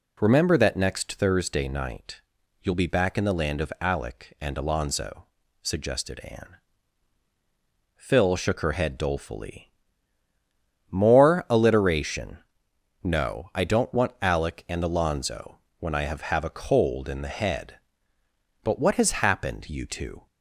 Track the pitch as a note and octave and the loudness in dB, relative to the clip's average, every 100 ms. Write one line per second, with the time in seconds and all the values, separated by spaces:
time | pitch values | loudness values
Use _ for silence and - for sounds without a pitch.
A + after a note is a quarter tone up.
0 | _ - G#2 C3+ F3 D#3+ G#2+ F2+ F#2+ - | _ 0 4 6 6 4 4 4 0 -2
1 | - - G2 F#2 E2+ D2+ C2+ C#2 C2 A1+ | -10 -2 2 2 0 -4 -2 -4 -6 -10
2 | - - _ _ _ _ G2+ F2+ E2+ F2+ | -16 -20 _ _ _ _ -4 0 0 0
3 | F#2 - G2+ F2+ D2 D2 D2+ - F2+ F2 | 0 0 -2 0 -2 -2 -6 -4 -2 -2
4 | A#1 - - _ D2 C#2 C#2+ D#2 D2+ C#2+ | -6 -12 -20 _ -8 -4 -2 -2 -2 -4
5 | G#1 - _ _ _ _ - D#2+ C#2+ B1+ | -8 -12 _ _ _ _ -8 -6 -6 -8
6 | - A#1+ - A1+ - - _ _ _ _ | -8 -12 -14 -16 -18 -20 _ _ _ _
7 | _ _ _ _ _ _ _ _ _ _ | _ _ _ _ _ _ _ _ _ _
8 | - C3 F#2 F#2 - - E2 D#2 D#2 C2 | 2 4 4 2 -2 -2 -2 0 -2 -2
9 | D2 C#2+ - G#1+ G#1 - - _ _ _ | -4 -4 -8 -12 -12 -16 -20 _ _ _
10 | _ _ _ _ _ _ _ _ _ F2+ | _ _ _ _ _ _ _ _ _ 2
11 | G#2+ B2+ C#3+ F3 - A2+ A2+ G#2+ F#2+ D#2+ | 6 8 8 4 0 4 6 6 4 0
12 | C#2+ - G#1 - _ _ _ _ _ _ | -2 -8 -10 -16 _ _ _ _ _ _
13 | F2+ D#2+ B1 G#1 - - F#2 G#2+ B2 A#2+ | -2 0 -2 -6 -10 -4 0 2 2 0
14 | B2 _ F#2+ E2+ E2 - - F2 F2 E2+ | -2 _ 0 0 0 -6 -8 -4 0 0
15 | D#2+ D2 - A1+ - - _ _ E2+ D2 | 0 -2 -6 -8 -14 -20 _ _ -6 -4
16 | D2 D2+ - E2 D#2 - - C3+ D#2 B1+ | -4 -6 -2 -2 -2 -10 0 2 2 -2
17 | C2+ C2+ C#2+ - G2+ C#2+ - - _ _ | -8 -8 -8 -4 -4 -4 -8 -20 _ _
18 | _ _ _ _ _ _ - G#2+ D#3 G#3+ | _ _ _ _ _ _ -4 0 0 2
19 | A3+ - G#2+ F#2+ C#2 G#1 G1+ C#2+ A#1+ - | 0 2 2 2 -4 -8 -8 -8 -8 -8
20 | B1 G1+ _ _ | -10 -12 _ _